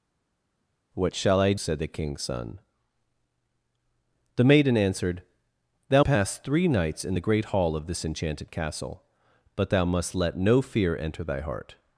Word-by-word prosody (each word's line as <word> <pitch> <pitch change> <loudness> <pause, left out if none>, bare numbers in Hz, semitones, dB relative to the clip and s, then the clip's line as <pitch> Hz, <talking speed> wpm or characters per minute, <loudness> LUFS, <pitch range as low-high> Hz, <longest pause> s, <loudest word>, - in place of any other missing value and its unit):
"What - - -1
shall 95 0 +3
I?" 100 +1 +4
said 80 -6 -3
the 80 - -4
King's 75 -2 -7
son. - - -7 1.8
The 125 - +4
maiden 140 -3 +7
answered, 95 -3 0 0.7
"Thou 140 +1 +7
pass 105 -9 +1
three 160 +7 +1
nights 80 - -1
in 95 - -3
the 90 - -1
great 110 +3 +1
hall 90 -6 0
of 75 0 -6
this 90 -1 -5
enchanted 80 -1 -6
castle, - - -7 0.5
but 100 - -1
thou 95 -4 +2
must 90 0 -2
let 85 -1 -1
no 110 +8 +5
fear 110 -11 -1
enter 80 +2 -7
thy 70 -3 -5
heart. 75 -5 -9
90 Hz, 155 wpm, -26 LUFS, 80-110 Hz, 1.8 s, maiden